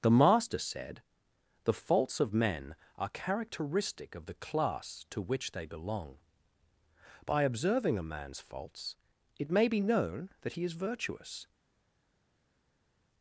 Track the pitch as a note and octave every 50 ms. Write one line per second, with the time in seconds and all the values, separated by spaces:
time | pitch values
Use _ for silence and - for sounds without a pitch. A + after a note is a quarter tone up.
0 | - A#2 A#2 B2 C#3 E3+ G#3+ A#3+ - - - E2+ - - - C2+ B1+ C#2 - -
1 | _ _ _ _ _ _ _ _ _ _ _ _ _ - A2 - - - E3 G3
2 | C3 - - - D3+ A2+ G2 A2 A#2 G#2+ E2+ D2+ C2+ C#2 D#2+ _ - - _ -
3 | F#2+ - - - - - G3 A3+ A3 - - - D#3 C#3 D3+ G3+ G3+ - - -
4 | D2 - - F2 D#2+ F#2 E2+ _ - - - D#3 D3+ A#2 D2+ - - - - -
5 | - _ - A2 F#2 F2 C3 C#3 - - - F#2+ E2 D#2 E2 D#2 E2 G2 A2 G2+
6 | D#2+ C#2 C2+ C#2+ _ _ _ _ _ _ _ _ _ _ _ _ _ _ _ _
7 | - - - - - - D3 D3 C#3+ C3+ A#2+ A2 C3 F#3 A#3 C4 A3+ F3+ A#2+ F#2+
8 | E2 D#2+ D#2 D2+ C#2+ C#2 C2+ - - - - C2 D#2 - _ - - - - _
9 | _ _ _ _ _ _ _ - D3 D3 E3+ G3+ A3+ A#3+ A3 G#3 G3 G3+ A#3 G3+
10 | A2 E2 E2+ A#2+ F3+ F#3+ - _ - A#2+ - E3+ F3 F3 E3 E3 F#3+ G#3 A#3+ -
11 | - - - - - - - - - _ _ _ _ _ _ _ _ _ _ _
12 | _ _ _ _ _ _ _ _ _ _ _ _ _ _ _ _ _ _ _ _
13 | _ _ _ _